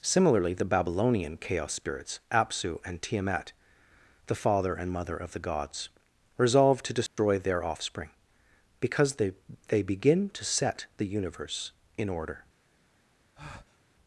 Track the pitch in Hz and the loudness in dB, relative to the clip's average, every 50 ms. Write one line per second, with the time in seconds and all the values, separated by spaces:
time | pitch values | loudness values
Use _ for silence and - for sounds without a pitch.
0 | - - - 185 190 165 120 101 87 87 92 - 107 92 95 92 87 87 85 90 | -2 2 4 6 6 6 6 6 4 2 0 0 0 2 2 2 2 2 2 2
1 | 110 127 123 101 85 76 80 - - - 95 82 73 - - - _ 82 71 65 | 4 4 4 2 0 -4 -8 -10 -4 -4 -2 -2 -2 -4 -8 -6 _ -6 -6 -6
2 | 69 - - - _ _ - 113 107 - - - - 90 78 - - 90 90 85 | -8 -12 -14 -14 _ _ 2 2 2 2 -2 -4 -4 -4 -6 -6 -8 -10 -8 -8
3 | - - - 101 95 98 92 - - - - _ _ _ _ _ _ _ _ _ | -6 -4 -2 -2 0 0 -2 -2 -4 -8 -20 _ _ _ _ _ _ _ _ _
4 | - _ _ _ _ - 120 - - 120 104 98 92 92 85 - 90 90 90 87 | -20 _ _ _ _ -6 -6 0 2 2 2 4 2 0 -2 -2 -4 -4 -4 -4
5 | 87 85 82 85 87 87 - 87 80 90 80 76 71 - - - - - _ _ | -4 -4 -6 -8 -8 -10 -10 -8 -6 -4 -4 -4 -6 -6 -8 -12 -12 -12 _ _
6 | _ _ _ _ _ _ _ - 127 120 120 139 135 135 135 127 - - 120 127 | _ _ _ _ _ _ _ 2 2 6 6 6 8 6 4 2 -2 -4 -2 -2
7 | 113 - _ - 107 104 98 98 92 95 92 87 85 82 78 - - - _ - | -4 -2 _ 0 2 4 2 2 2 0 0 0 -2 -4 -6 -6 -8 -8 _ -8
8 | 82 - _ _ _ _ _ _ _ _ _ _ _ _ _ _ - 120 - - | -10 -10 _ _ _ _ _ _ _ _ _ _ _ _ _ _ -4 -2 2 2
9 | 147 135 135 - 107 95 92 - _ - 120 _ _ - - 107 95 92 98 95 | 2 2 2 0 -2 -2 -2 -8 _ -20 -20 _ _ 0 0 0 2 0 -4 4
10 | - 135 160 185 202 196 - - - - - - 139 120 - - - _ _ - | 4 6 6 6 2 -2 -6 -8 -6 -4 -2 0 0 0 -2 -4 -12 _ _ -6
11 | 107 95 98 104 95 85 - - 76 - - - - - _ _ _ _ _ - | -4 -2 -2 -2 -2 -4 -6 -8 -10 -8 -8 -10 -10 -12 _ _ _ _ _ -4
12 | 107 98 90 82 78 78 78 - - _ _ _ _ _ _ _ _ _ _ _ | -4 -2 -2 -4 -4 -6 -8 -12 -14 _ _ _ _ _ _ _ _ _ _ _
13 | _ _ _ _ _ _ _ - - - - - - _ _ _ _ _ _ _ | _ _ _ _ _ _ _ -18 -16 -16 -16 -18 -20 _ _ _ _ _ _ _
14 | _ | _